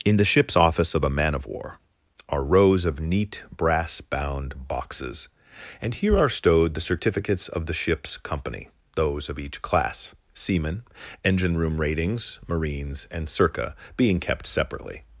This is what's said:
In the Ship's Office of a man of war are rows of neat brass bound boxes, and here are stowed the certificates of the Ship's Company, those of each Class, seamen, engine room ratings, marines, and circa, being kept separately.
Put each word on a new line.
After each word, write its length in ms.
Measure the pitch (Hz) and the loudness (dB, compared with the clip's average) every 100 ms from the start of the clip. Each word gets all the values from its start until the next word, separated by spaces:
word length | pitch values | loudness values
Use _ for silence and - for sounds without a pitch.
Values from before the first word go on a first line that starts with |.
In 140 | 104 104 | 4 4
the 80 | |
Ship's 300 | 101 147 143 | 6 4 4
Office 400 | 87 85 80 82 | 4 4 4 2
of 80 | 80 | 2
a 80 | 71 | 0
man 240 | 69 78 | 0 0
of 100 | 69 | -2
war 320 | 60 50 - - _ _ _ - - | -6 -10 -10 -16 _ _ _ -20 -6
are 160 | 73 | -4
rows 420 | 69 92 98 95 | 4 6 6 6
of 140 | 87 73 | 2 -2
neat 440 | 80 95 104 - - | -2 -2 -2 -8 -14
brass 460 | - 82 80 80 - | -2 2 2 0 -6
bound 680 | - 69 71 69 67 69 65 | -4 -4 -4 -4 -6 -10 -8
boxes, 640 | 65 - - 65 58 - _ _ - - - | -8 -6 -6 -6 -8 -10 _ _ -20 -20 -8
and 140 | 117 | -8
here 240 | 117 208 202 | -2 2 4
are 120 | 147 | 4
stowed 440 | - 90 82 82 | 4 4 4 4
the 80 | 73 | 0
certificates 680 | - 85 - - - 95 - | -2 0 0 -2 -2 -2 -2
of 200 | - 80 | -4 -4
the 60 | |
Ship's 440 | 82 - 80 - - | -4 -2 -2 -4 -8
Company, 520 | - 73 64 53 - _ _ | -6 -8 -8 -12 -16 _ _
those 340 | - 78 73 - | -2 -2 -2 -6
of 80 | 73 | -6
each 240 | 69 - | -10 -10
Class, 540 | - 87 65 - - - _ | 0 0 0 -6 -10 -14 _
seamen, 480 | - - 90 78 98 - - - - | 0 2 2 0 -6 -10 -20 -20 -4
engine 320 | 95 95 92 | 0 2 2
room 240 | 82 80 78 | 0 0 0
ratings, 600 | 76 78 82 117 - - - | -2 -2 -2 -2 -6 -10 -6
marines, 600 | 82 78 71 71 71 - | -4 -2 -4 -8 -8 -8
and 180 | 82 76 | -8 -2
circa, 460 | - 90 - 60 - - | 2 2 2 -8 -10 -12
being 240 | - 120 90 | 0 2 2
kept 280 | - - - | 0 -2 2
separately. 560 | - - - 50 50 - - | 2 0 -6 -12 -14 -18 -20